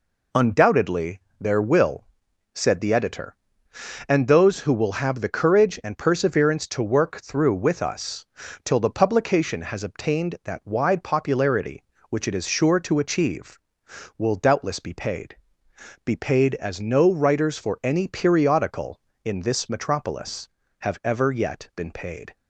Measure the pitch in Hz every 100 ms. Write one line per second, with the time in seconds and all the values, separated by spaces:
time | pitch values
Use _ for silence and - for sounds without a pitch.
0 | _ _ _ 131 120 104 202 156 92 90
1 | 82 95 _ _ 104 104 107 170 90 65
2 | _ _ _ _ _ - 123 87 104 117
3 | 104 - - _ _ _ _ - - -
4 | - 143 123 151 190 190 147 113 107 92
5 | 135 127 104 - 165 196 214 - 104 101
6 | 160 170 185 151 147 156 - - 107 135
7 | 165 - - 139 151 95 123 175 71 53
8 | - - _ - - - - 127 110 -
9 | 190 226 220 180 - 98 82 104 98 -
10 | - 151 175 - - 92 - 107 147 190
11 | - 151 147 131 139 113 73 69 _ _
12 | _ 113 - 95 - - 156 175 - 147
13 | 143 - 147 82 - - _ _ _ -
14 | - - 110 98 135 143 98 - 85 -
15 | 117 87 - - _ _ _ _ - -
16 | - 107 - 131 135 131 101 90 107 131
17 | 180 175 143 147 156 147 110 95 127 160
18 | 190 - 180 170 139 156 98 - 64 -
19 | _ _ 110 95 104 120 - 110 - 147
20 | - 65 - - - _ _ _ 107 92
21 | 117 117 131 127 92 71 - - 82 -
22 | 90 - - _